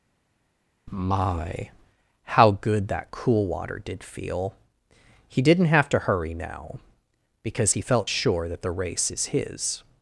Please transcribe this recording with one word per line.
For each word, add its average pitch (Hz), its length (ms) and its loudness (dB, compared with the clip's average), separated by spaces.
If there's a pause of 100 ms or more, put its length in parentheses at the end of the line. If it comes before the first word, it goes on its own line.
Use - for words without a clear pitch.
(920)
My! 92 800 -2 (540)
How 110 280 6
good 107 360 -2
that 85 220 -6
cool 107 360 2
water 87 360 -6
did - 200 -10
feel! 92 540 -8 (680)
He - 140 -2
didn't 170 260 6
have 147 240 4
to 110 80 2
hurry 85 340 0
now, 82 460 -10 (640)
because 113 300 0
he 104 80 0
felt 110 320 0
sure 85 420 0
that 85 120 -8
the 90 100 -2
race 90 400 -4
is - 160 -4
his. - 560 -6 (200)